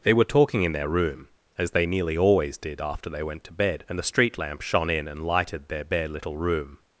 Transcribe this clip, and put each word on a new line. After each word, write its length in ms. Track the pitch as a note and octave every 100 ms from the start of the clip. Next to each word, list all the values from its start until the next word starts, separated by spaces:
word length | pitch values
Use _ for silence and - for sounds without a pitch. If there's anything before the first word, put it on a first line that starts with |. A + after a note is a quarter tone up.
They 100 | G#2+
were 120 | A2+
talking 380 | A2+ C#3+ D3 A2+
in 80 | F2
their 180 | D2 D2
room, 380 | F2 E2 C2+ C2+ _ _ -
as 120 | F2
they 140 | F2
nearly 320 | E2+ F#2+ E2 D#2+
always 400 | F#2+ F#2+ D2 -
did 240 | D#2+ C#2+
after 280 | D2+ D2+ -
they 140 | D2+
went 200 | D#2 D#2+
to 80 | -
bed 300 | E2 G2+ D#2 -
and 120 | F2+
the 40 |
street 340 | - - A#2+ -
lamp 240 | D2+ D2
shone 280 | - F#2 E2
in 180 | D#2+ D2+
and 180 | D2+
lighted 420 | E2 F2 F2 D#2+ C#2+
their 180 | D#2
bare 220 | D2 F2 D#2
little 300 | D2+ E2 D2+
room. 420 | F2 E2 C#2+ D2 _ _